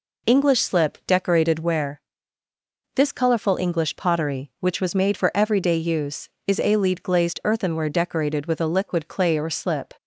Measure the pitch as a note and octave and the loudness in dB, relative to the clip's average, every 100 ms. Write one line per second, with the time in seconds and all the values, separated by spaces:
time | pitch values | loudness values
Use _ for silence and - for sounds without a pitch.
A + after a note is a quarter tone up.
0 | _ _ - C4+ C#4+ C4 - F3+ D#3 - | _ _ 2 4 4 0 0 0 0 -4
1 | - F#3 - E3+ D#3+ D#3+ E3 D#3+ C#3+ C#3+ | -2 0 2 2 2 0 0 -2 -4 -8
2 | _ _ _ _ _ _ _ _ _ - | _ _ _ _ _ _ _ _ _ 0
3 | C#4+ - B3 A#3 - F#3 F3+ E3 D#3+ - | 0 2 0 2 0 0 0 0 -2 -2
4 | F3+ E3+ D3 C3+ C#3+ _ F#3 - F#3 F#3+ | 0 0 0 -4 -8 _ -4 -2 -2 0
5 | G3 G#3 F#3 F#3+ G#3+ G#3 F3 E3 E3 D#3+ | 0 0 0 0 0 0 0 0 0 -2
6 | C#3+ - - _ - F#3+ G3+ G#3+ F#3+ F#3 | -2 -8 -16 _ -2 0 2 2 2 -2
7 | - F3+ E3+ - G3+ A3 F3 D#3+ D#3 D#3+ | 0 0 0 -2 -2 -2 -2 -2 -2 -2
8 | F3 E3 D3+ D3 D#3 D#3+ D#3+ F3+ G3 E3+ | -2 -2 -2 -2 -2 -2 0 0 0 -4
9 | - - F3+ D#3 D#3+ - F#3 D3+ - - | -4 -2 0 0 -2 -4 -4 -4 -6 -16